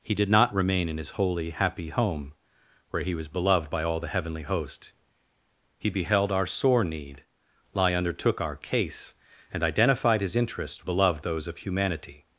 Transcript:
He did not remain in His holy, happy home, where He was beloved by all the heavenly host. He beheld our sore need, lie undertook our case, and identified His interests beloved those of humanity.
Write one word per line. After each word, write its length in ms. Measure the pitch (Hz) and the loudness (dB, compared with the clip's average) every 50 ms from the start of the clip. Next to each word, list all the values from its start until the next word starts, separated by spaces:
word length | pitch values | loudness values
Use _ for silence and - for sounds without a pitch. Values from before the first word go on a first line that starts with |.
He 140 | _ - 107 | _ -2 0
did 140 | 95 104 98 | 0 4 6
not 240 | 104 107 120 - 98 | 6 6 6 6 2
remain 360 | 98 92 92 95 92 87 82 | 0 2 2 2 0 0 -2
in 80 | 78 | -2
His 140 | 78 78 - | -4 -6 -6
holy, 400 | - - 98 92 90 85 82 85 | -2 0 0 0 0 -2 -4 -6
happy 380 | 80 - 98 90 - - 85 76 | -2 0 0 0 0 -4 -8 -4
home, 440 | - - 117 101 82 73 71 71 - _ _ _ _ _ _ _ _ _ _ _ | 0 0 0 0 0 -2 -6 -10 -14 _ _ _ _ _ _ _ _ _ _ _
where 140 | - 85 78 | -4 -4 -2
He 120 | 92 87 | -2 -2
was 120 | 80 80 | -4 -6
beloved 420 | 76 - 90 90 95 95 87 82 76 | -4 -4 0 2 4 4 2 2 -2
by 140 | 80 80 80 | -4 -2 0
all 160 | 82 82 82 | 0 0 -2
the 80 | 82 | -4
heavenly 360 | 78 - 95 78 82 80 78 71 | -2 -4 -2 -2 -2 -6 -6 -4
host. 480 | - 98 85 76 71 - - - - _ _ _ _ _ _ _ _ _ _ _ _ _ _ _ _ _ | -2 -2 -2 -2 -4 -10 -14 -14 -18 _ _ _ _ _ _ _ _ _ _ _ _ _ _ _ _ _
He 120 | _ - 104 | _ -4 -2
beheld 420 | 87 98 85 80 107 101 101 95 | -2 -2 0 2 4 2 4 2
our 140 | 98 95 95 | 2 0 0
sore 380 | 90 - - - 135 127 120 104 | 0 -2 0 2 4 4 4 2
need, 400 | 82 80 78 71 69 69 69 _ _ _ _ _ _ _ _ _ _ _ | 0 -2 -6 -8 -10 -14 -16 _ _ _ _ _ _ _ _ _ _ _
lie 200 | 98 92 90 90 | 2 2 2 2
undertook 480 | 90 90 87 82 - - 117 110 - | 2 0 0 -2 0 0 0 0 0
our 140 | 85 78 73 | -4 -6 -6
case, 580 | - - - - 123 98 78 - - - - - _ _ _ - - - _ | -8 -6 -2 -2 -2 -2 -2 -6 -10 -12 -14 -16 _ _ _ -20 -20 -16 _
and 120 | - 90 85 | -4 0 0
identified 580 | 82 78 104 113 135 131 - - 120 110 104 | 0 4 4 4 4 4 2 2 2 2 2
His 140 | 101 90 90 | 0 0 0
interests 480 | 117 120 113 - - 78 73 - - | 0 0 0 -2 -6 -6 -6 -6 -8
beloved 420 | - - 87 90 98 92 85 78 | -4 -2 2 4 4 4 4 0
those 240 | - 90 82 80 78 | -4 -4 -4 -2 -4
of 120 | 85 82 - | -6 -10 -8
humanity. 640 | - 98 92 95 98 92 85 76 - - 69 - _ _ _ | -6 -4 -2 0 0 0 -2 -4 -8 -14 -18 -20 _ _ _